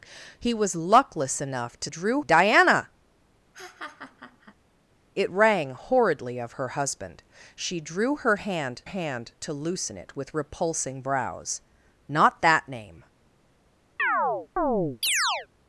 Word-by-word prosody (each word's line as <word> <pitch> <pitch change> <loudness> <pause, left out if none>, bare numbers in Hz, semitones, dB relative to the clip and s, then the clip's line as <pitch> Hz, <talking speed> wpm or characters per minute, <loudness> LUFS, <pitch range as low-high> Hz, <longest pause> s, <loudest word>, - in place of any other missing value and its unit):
He 240 -1 -1
was 210 -5 -1
luckless 170 - +3
enough 125 -4 -7
to 150 - -5
drew: 200 - -2
'Diana!' 220 - +6 2.3
It 195 - 0
rang 195 -8 +3
horridly 130 - 0
of 120 0 -10
her 130 -3 -6
husband. 140 0 -6 0.3
She 175 -2 -5
drew 205 - -2
her 220 -8 +2
hand 155 - -6
hand 145 - -8
to 160 - -7
loosen 165 +5 -5
it, - - -18
with 140 +3 -10
repulsing 150 -3 -4
brows. 135 -1 -4 0.5
'Not 220 - +4
that 160 -5 +5
name!' 120 -6 -15
160 Hz, 105 wpm, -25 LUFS, 135-205 Hz, 2.3 s, Diana